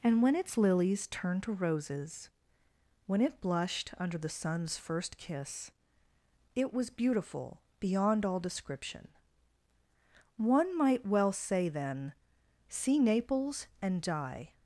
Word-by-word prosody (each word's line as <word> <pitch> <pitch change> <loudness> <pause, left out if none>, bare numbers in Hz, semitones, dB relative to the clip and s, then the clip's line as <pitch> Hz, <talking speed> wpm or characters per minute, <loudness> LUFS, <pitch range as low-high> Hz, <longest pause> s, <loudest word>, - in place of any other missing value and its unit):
And 230 -1 +6
when 265 +4 +6
its 365 -7 -3
lilies 195 -1 +4
turned 180 +1 -3
to 230 - -4
roses 155 -6 -3 0.8
when 200 +2 +2
it 285 +2 +1
blushed 175 -1 -1
under 180 -1 -3
the 155 -1 -5
sun's 160 0 -3
first 165 +2 -5
kiss 140 -5 -8 0.8
it 260 +1 0
was 250 -1 -1
beautiful 245 -4 -2 0.2
beyond 205 +2 +3
all 185 -1 0
description. 180 -7 -7 1.3
One 280 +11 +4
might 260 -6 +4
well 200 0 +4
say, 190 -2 0
then, 140 -2 -5 0.5
"See 275 +3 +2
Naples 265 +4 +2
and 185 -2 -1
die." 150 -6 -5
195 Hz, 125 wpm, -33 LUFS, 170-235 Hz, 1.3 s, And